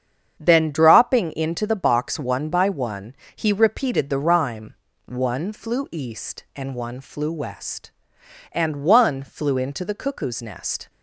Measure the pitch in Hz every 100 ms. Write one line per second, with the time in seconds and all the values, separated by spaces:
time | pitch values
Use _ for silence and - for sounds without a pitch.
0 | _ _ _ _ 156 165 160 143 160 185
1 | 247 247 170 - 160 170 208 214 135 120
2 | - - 127 127 151 175 196 160 120 101
3 | 104 - - - 214 196 220 - 262 185
4 | 139 139 151 175 135 110 110 - _ _
5 | - 127 127 127 185 208 226 247 277 160
6 | 127 107 - - _ - 135 123 120 127
7 | - 156 151 165 113 95 - - - _
8 | _ _ - - - - 160 143 143 233
9 | 196 135 139 - 147 131 131 143 180 208
10 | 277 - 135 117 113 87 - - - _